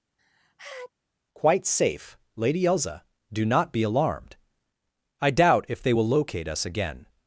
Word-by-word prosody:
"Quite -, -, +2 dB
safe, -, -, 0 dB, 0.2 s
Lady 175 Hz, +5 st, -1 dB
Elza. 180 Hz, +1 st, 0 dB, 0.3 s
Do 110 Hz, +1 st, -2 dB
not 165 Hz, +9 st, +2 dB
be 115 Hz, -1 st, -1 dB
alarmed. 105 Hz, -1 st, -2 dB, 0.9 s
I 140 Hz, -, +4 dB
doubt 170 Hz, +5 st, +4 dB
if -, -, -7 dB
they 125 Hz, -3 st, +2 dB
will 115 Hz, -1 st, +2 dB
locate 130 Hz, -, -1 dB
us 75 Hz, -1 st, -2 dB
again. 85 Hz, -7 st, -6 dB
115 Hz, 130 wpm, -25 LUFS, 105-160 Hz, 0.9 s, I